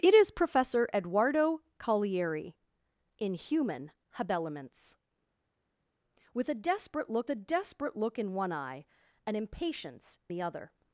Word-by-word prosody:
It 370 +5 +10
is 420 -4 +11
Professor 255 -8 +4
Eduardo 265 - +4 0.2
Collieri, 180 -7 0 0.6
in 200 -4 -1
human 210 - -1 0.2
habiliments, 165 - -4 1.4
with 250 +4 -1
a 225 -8 -2
desperate 310 - -1
look 235 +5 0
a 220 -8 -2
desperate 315 - -2
look 225 +2 -1
in 205 -5 -2
one 190 -3 -1
eye 135 -1 -6 0.4
and 215 0 -1
impatience 295 - -5
the 175 0 -5
other. 170 -1 -6
220 Hz, 120 wpm, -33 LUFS, 180-300 Hz, 1.4 s, is